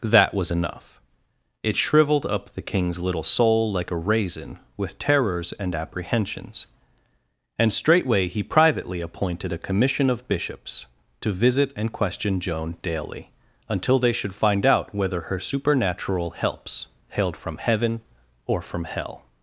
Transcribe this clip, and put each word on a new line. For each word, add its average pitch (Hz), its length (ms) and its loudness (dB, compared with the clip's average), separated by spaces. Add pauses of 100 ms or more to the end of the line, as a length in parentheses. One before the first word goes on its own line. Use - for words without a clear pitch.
That 104 300 6
was 95 180 0
enough. - 520 -4 (600)
It 107 140 0
shriveled 151 500 4
up - 260 -2
the - 100 -8
King's 87 380 0
little 87 240 -2
soul 113 460 2
like 92 220 -2
a 87 60 -2
raisin, 87 600 -2 (200)
with 98 200 -6
terrors 104 540 0
and 90 240 -4
apprehensions, - 920 -4 (920)
and 113 160 2
straightway 113 560 2
he 101 120 -4
privately 107 600 2
appointed 85 500 -4
a 85 60 -2
commission 131 520 2
of 120 180 -4
bishops - 580 -6 (340)
to 104 140 -2
visit 127 420 2
and 113 160 -2
question 98 480 -2
Joan 82 420 -4
daily 80 520 -6 (360)
until 123 300 2
they 120 140 2
should 98 220 -6
find 104 300 2
out 117 300 2
whether 92 280 0
her 92 180 -4
supernatural 98 880 0
helps - 560 -4 (220)
hailed 92 260 0
from - 220 -8
heaven 113 440 0 (460)
or 98 140 0
from 87 240 -4
hell. - 400 -8 (180)